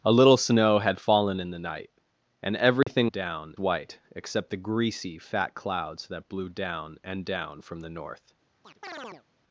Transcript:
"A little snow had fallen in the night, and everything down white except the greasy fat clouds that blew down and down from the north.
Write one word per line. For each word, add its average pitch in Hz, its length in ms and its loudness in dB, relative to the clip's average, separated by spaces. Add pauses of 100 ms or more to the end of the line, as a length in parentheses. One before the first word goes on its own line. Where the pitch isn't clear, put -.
"A 110 80 4
little 131 260 10
snow 110 420 4
had 101 200 0
fallen 104 400 2
in 87 120 -8
the 87 80 -10
night, 80 320 -10 (500)
and 101 160 -4
everything 123 540 2
down 85 520 -6
white 87 400 -2 (180)
except 95 340 -6
the 101 60 -4
greasy 104 640 -2
fat - 360 -4
clouds 82 540 -6
that 87 220 -12
blew 95 180 -6
down 85 560 -8
and 95 220 -8
down 82 340 -8
from 82 220 -14
the 82 80 -12
north. 80 420 -14 (1200)